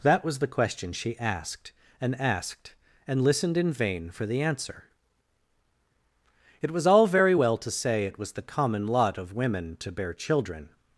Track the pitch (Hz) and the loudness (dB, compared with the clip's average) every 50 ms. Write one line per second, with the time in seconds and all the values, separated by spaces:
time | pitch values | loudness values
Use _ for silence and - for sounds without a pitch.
0 | - 143 151 147 - 160 147 131 143 135 - - 117 - - - - 87 87 - | 6 4 4 4 2 -4 -2 -2 -4 -2 0 0 0 0 -2 -8 -10 -10 -8 -6
1 | - 117 117 - 117 110 98 85 82 - - - _ - _ _ _ _ _ _ | -6 -6 -6 -4 -4 -4 -4 -4 -8 -12 -14 -14 _ -20 _ _ _ _ _ _
2 | 131 123 127 123 135 127 104 90 - - - _ _ - _ _ _ _ _ _ | -4 -4 -2 0 -2 -2 -2 -2 -6 -10 -14 _ _ -20 _ _ _ _ _ _
3 | _ - 135 135 127 143 147 - - 170 165 175 175 175 147 120 117 101 92 85 | _ -4 -2 2 4 4 2 2 0 0 0 0 0 0 0 0 -2 -2 -2 -4
4 | 82 85 - - 113 104 120 131 147 160 147 - - - - - _ _ _ _ | -8 -12 -8 -8 -6 -4 -2 -2 -2 -2 -4 -4 -8 -12 -12 -16 _ _ _ _
5 | _ _ _ _ _ _ _ _ _ _ _ _ _ _ _ _ _ _ _ _ | _ _ _ _ _ _ _ _ _ _ _ _ _ _ _ _ _ _ _ _
6 | _ _ _ _ _ _ _ _ _ _ _ _ - 151 160 175 151 180 196 214 | _ _ _ _ _ _ _ _ _ _ _ _ -6 -4 -2 2 4 8 8 8
7 | 226 196 175 190 190 190 185 165 131 113 113 110 - 117 - - - 127 113 107 | 8 6 6 4 6 6 6 6 4 4 2 0 -4 -8 -8 -4 -2 0 0 0
8 | 101 98 - - 104 - - - - - - - 143 123 110 104 104 107 117 127 | 0 -2 -4 -8 -10 -10 -10 -12 -14 -6 -2 0 0 0 0 -2 -2 0 2 2
9 | 117 101 92 - 92 87 98 117 127 127 104 92 85 82 82 - - 98 90 104 | 2 2 0 -4 -10 -8 -4 -2 -2 -2 -2 -2 -6 -8 -12 -10 -12 -10 -6 -6
10 | 95 87 85 - - - 156 143 110 92 82 78 73 73 _ _ _ _ _ | -6 -6 -6 -8 -2 0 0 0 0 -2 -10 -12 -14 -18 _ _ _ _ _